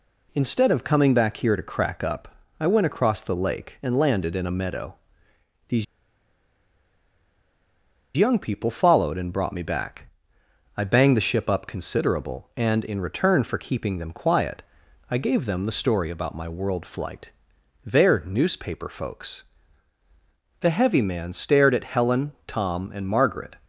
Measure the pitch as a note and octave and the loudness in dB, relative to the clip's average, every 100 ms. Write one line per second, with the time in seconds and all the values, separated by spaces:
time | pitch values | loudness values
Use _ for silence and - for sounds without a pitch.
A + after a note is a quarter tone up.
0 | _ _ _ D3 C3+ - B3+ D3 - D3 | _ _ _ -2 0 2 2 2 2 4
1 | C#3 A#2+ A2 - A#2+ F#2+ - - E2+ - | 4 4 2 0 0 0 -2 -2 -2 -2
2 | E2 D#2+ - - _ _ D#3+ G#3+ F3 - | -6 -6 -10 -20 _ _ 0 2 0 0
3 | A#2 A2 - F2+ F#2 A#1+ - - C3 B2 | 0 0 -4 -2 -2 -4 -8 -8 -2 0
4 | D3+ G#2 E2+ F#2 F2 F#2 F#2 C2+ A#1 - | 2 0 -2 -2 -2 -2 -4 -6 -10 -14
5 | _ _ _ _ _ _ _ A#2 G#2+ _ | _ _ _ _ _ _ _ -4 -4 _
6 | _ _ _ _ _ _ _ _ _ _ | _ _ _ _ _ _ _ _ _ _
7 | _ _ _ _ _ _ _ _ _ _ | _ _ _ _ _ _ _ _ _ _
8 | _ C#3 A3+ A#3+ - G2+ A2+ - F3+ D3 | _ 2 2 2 -2 -2 -4 4 6 6
9 | D#2 F2 F2+ F#2+ F2+ E2+ E2+ D2+ G1+ - | 4 -2 -4 -2 -2 -4 -4 -4 -6 -12
10 | - _ _ _ _ _ _ - G2 B2 | -20 _ _ _ _ _ _ -6 2 6
11 | C#3 A#2+ - G#2+ - G2 - G2 - A#2 | 6 4 2 0 0 -2 -2 -8 -4 0
12 | C3+ E2+ C#2+ C2 - - A2+ A2 G#2+ G2+ | 0 -2 -4 -10 -10 -4 0 0 0 -4
13 | F2 - F#3 F3 A2+ - - B2 G#2 F2+ | -4 0 2 2 0 -6 -4 -4 -2 -4
14 | E2 - E3 E3 D#2+ - - _ _ _ | -6 -4 0 0 0 -6 -18 _ _ _
15 | _ B2 F3+ C4 A2+ F2+ G2+ - C3 G#2+ | _ -4 0 0 0 -2 -2 -2 0 0
16 | E2 E2 E2 E2 E2 E2 G2 F2+ - - | -2 -4 -6 -6 -8 -6 -4 -4 -6 -8
17 | D#2+ - - _ _ _ _ _ A2 A#2+ | -8 -10 -20 _ _ _ _ _ 0 4
18 | F#3+ A2+ D#2 G2 E3+ - - E2 - - | 6 4 0 0 0 -2 -8 -8 -8 -8
19 | C2+ - - - _ _ _ _ _ _ | -8 -8 -14 -16 _ _ _ _ _ _
20 | _ _ _ _ _ _ E3+ D#3+ B3+ F3 | _ _ _ _ _ _ 0 2 2 4
21 | G2 F2 F2 F2+ - C#3+ C#3 B2 - B2 | 2 -2 -6 -8 2 4 6 4 -2 0
22 | A#2+ B2 D3 - - A#2 F#2+ F2 F#2+ G2+ | 2 2 -2 -8 -8 -4 -2 -2 -6 -6
23 | F#2+ A2 B2+ - - - | -2 2 2 0 -12 -18